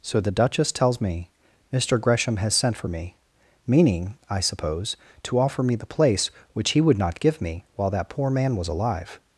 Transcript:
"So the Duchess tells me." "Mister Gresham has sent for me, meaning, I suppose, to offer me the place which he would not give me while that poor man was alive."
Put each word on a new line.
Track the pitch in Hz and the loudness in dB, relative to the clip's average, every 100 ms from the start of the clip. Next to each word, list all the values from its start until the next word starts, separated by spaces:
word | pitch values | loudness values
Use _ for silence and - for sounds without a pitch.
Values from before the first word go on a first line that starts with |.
"So | - 110 | 0 0
the | 101 | 0
Duchess | 95 113 - 151 | 2 2 2 -2
tells | - 127 120 | 2 0 2
me." | 101 85 87 _ _ _ _ | -4 -4 -10 _ _ _ _
"Mister | 131 - 120 | -4 0 2
Gresham | 120 117 - 104 | 2 2 0 -2
has | 107 | 0
sent | - 127 | 0 0
for | 107 90 | -2 -6
me, | 85 87 _ _ _ _ _ - | -6 -8 _ _ _ _ _ 2
meaning, | 135 165 85 92 113 _ | 4 6 2 -4 -10 _
I | 101 | -4
suppose, | - - 78 80 104 - - - | -4 -4 -4 -4 -6 -10 -16 -16
to | - 123 | -2 0
offer | 135 - | 0 0
me | 127 | 0
the | 117 - | -2 -4
place | - 151 95 - - _ | 2 2 4 -2 -8 _
which | - 104 | -4 0
he | 151 | 2
would | 160 104 | 4 4
not | 90 - | 0 2
give | 151 156 | 0 0
me | 85 85 _ | -8 -8 _
while | - 98 | -4 -2
that | 98 85 | -2 -4
poor | - 135 | -4 -2
man | 135 131 | 0 0
was | 110 82 | -2 -2
alive." | 82 117 90 90 - _ | -2 -2 -4 -8 -18 _